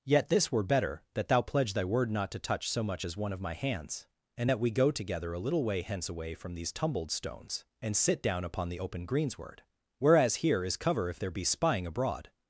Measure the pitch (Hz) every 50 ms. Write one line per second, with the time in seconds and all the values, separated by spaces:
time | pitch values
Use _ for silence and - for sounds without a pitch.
0 | _ 131 143 143 135 - 165 - - - 139 110 98 90 139 135 104 71 71 -
1 | _ _ _ 110 104 - 139 123 120 - - 143 135 104 95 110 92 90 107 127
2 | 127 113 107 107 98 - - 98 - - 110 - - - - 123 110 104 92 -
3 | - 87 85 101 104 101 98 90 95 85 80 - - 139 117 82 76 - - -
4 | - _ _ _ _ _ _ - 120 123 131 104 117 120 107 127 127 147 147 -
5 | 104 95 92 82 82 85 85 87 95 131 175 165 127 107 101 92 82 - 101 92
6 | 82 - 87 82 80 82 80 - - 90 87 82 85 - - - 156 160 135 92
7 | 82 78 - - - 73 58 - - - - - - _ _ _ - 110 107 -
8 | - - - 143 - 113 92 90 90 85 - - 87 87 90 85 95 90 - 87
9 | 90 87 127 147 160 127 - - - - - - _ _ _ _ _ _ _ _
10 | 127 147 165 160 135 117 - - - 165 123 95 90 92 - - - 165 170 120
11 | 90 87 87 - - 95 80 95 85 - - _ - 165 127 95 90 85 80 117
12 | 131 120 76 65 - - _ _ _